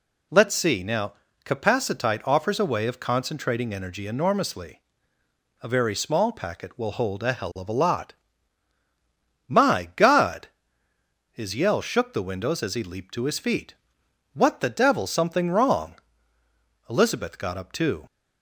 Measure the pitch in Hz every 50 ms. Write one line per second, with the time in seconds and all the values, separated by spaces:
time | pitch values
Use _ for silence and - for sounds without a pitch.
0 | _ _ _ _ _ _ 151 185 220 214 - - - 170 127 92 90 101 117 110
1 | 104 104 _ _ _ _ _ _ _ - - - - 196 240 262 254 - 147 -
2 | - 113 107 110 - 131 139 160 - 208 202 - 214 156 120 104 107 120 123 -
3 | - - 123 131 127 - 160 143 - 139 120 117 123 117 101 98 95 92 90 104
4 | 101 101 113 131 165 190 202 202 175 - - 92 87 78 - _ _ _ _ _
5 | _ _ _ _ _ _ _ _ _ _ _ _ - 117 120 127 120 110 101 -
6 | - - 151 170 208 233 226 - - 87 - - - 92 - - 113 104 - -
7 | 120 104 95 101 113 127 127 - 101 87 - 95 92 98 110 127 160 180 151 95
8 | - - - _ _ _ _ _ _ _ _ _ _ _ _ _ _ _ _ _
9 | _ _ _ _ _ _ _ _ _ - 131 196 269 254 151 92 87 85 _ -
10 | 185 247 294 277 110 90 - - - - _ _ _ _ _ _ _ _ _ _
11 | _ _ _ _ _ _ _ - 113 95 95 117 165 208 185 110 - - - 233
12 | 247 240 - 110 95 92 95 92 101 131 170 - - 98 - 120 107 90 85 98
13 | 95 _ - 120 120 147 151 - - 240 226 - - - - _ _ _ _ _
14 | _ _ _ _ _ _ _ 135 - 202 208 - - 123 110 - 240 277 240 139
15 | 95 - - - 165 170 - 180 175 175 175 208 254 277 156 85 78 82 - -
16 | _ _ _ _ _ _ _ _ _ _ _ _ _ _ _ _ _ - 113 135
17 | 151 156 - 117 92 82 - - - 90 87 92 90 _ - - 165 151 98 78
18 | - - _ _ _ _ _ _